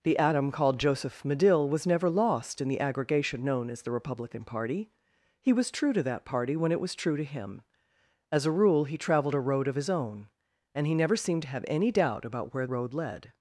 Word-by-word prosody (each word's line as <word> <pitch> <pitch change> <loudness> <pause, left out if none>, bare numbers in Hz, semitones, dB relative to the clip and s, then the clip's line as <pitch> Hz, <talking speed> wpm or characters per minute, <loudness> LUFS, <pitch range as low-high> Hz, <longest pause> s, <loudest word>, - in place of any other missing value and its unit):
The 160 - +3
atom 145 -2 +3
called 135 -4 +2
Joseph 135 -3 -1
Medill 145 +1 +4
was 155 0 -1
never 175 0 +3
lost 200 - +1
in 140 - -2
the 135 0 -1
aggregation 140 0 -1
known 130 -3 -1
as 120 0 -10
the 115 - -6
Republican 120 -2 -6
party. 120 - -5 0.5
He 260 - +4
was 250 0 +1
true 290 +1 0
to 195 - +2
that 130 -5 -4
party 125 +2 -2
when 165 0 +1
it 170 - +1
was 185 -1 -4
true 160 -4 -1
to 155 - -2
him. 135 -10 -10 0.7
As 150 0 +2
a 160 +2 +1
rule 185 -8 +5
he 155 +2 -6
traveled 145 -3 +2
a - - +2
road 135 +1 0
of 140 - -1
his 145 +6 -1
own 105 - -4 0.4
and 145 +1 -1
he 160 - +1
never 160 +8 +3
seemed 175 -7 -1
to 155 - -10
have 130 -2 -6
any 210 +10 +2
doubt 185 - +1
about 120 -1 -7
where 130 -1 -2
road 125 0 -4
led. 165 0 -6
145 Hz, 225 wpm, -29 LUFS, 130-165 Hz, 0.7 s, rule